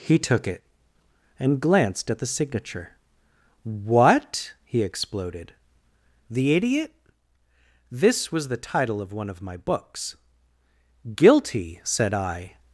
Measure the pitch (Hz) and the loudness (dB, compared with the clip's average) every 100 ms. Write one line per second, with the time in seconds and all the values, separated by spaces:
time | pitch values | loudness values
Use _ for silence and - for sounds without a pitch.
0 | - 160 - 117 - 90 _ _ _ _ | 2 2 2 0 0 -10 _ _ _ _
1 | _ _ _ _ 135 139 156 196 107 92 | _ _ _ _ -2 0 2 2 2 -4
2 | - 113 123 - 147 117 - 87 85 _ | -6 -6 -6 -4 -4 -6 -8 -14 -14 _
3 | _ _ _ _ _ _ 113 107 104 117 | _ _ _ _ _ _ -10 -8 2 6
4 | 131 269 - - - - _ 120 98 - | 8 6 0 -12 -12 -18 _ -2 -2 -6
5 | - 104 90 85 85 _ _ _ _ _ | -8 -6 -8 -10 -16 _ _ _ _ _
6 | _ _ _ 117 135 165 240 285 311 _ | _ _ _ -2 2 2 2 -2 -4 _
7 | _ _ _ _ _ _ _ _ _ 123 | _ _ _ _ _ _ _ _ _ 2
8 | 202 - - 165 139 117 - 170 123 104 | 2 2 -4 -6 -4 -6 -2 -2 0 -2
9 | 95 104 101 90 95 90 - 165 _ - | -6 -8 -8 -8 -12 -8 -4 -4 _ -12
10 | - - _ _ _ _ _ _ _ _ | -12 -14 _ _ _ _ _ _ _ _
11 | 117 107 180 226 - 117 85 82 - - | -14 6 6 6 2 -6 -8 -10 -8 -2
12 | 104 101 92 87 90 _ _ | 0 0 -4 -6 -12 _ _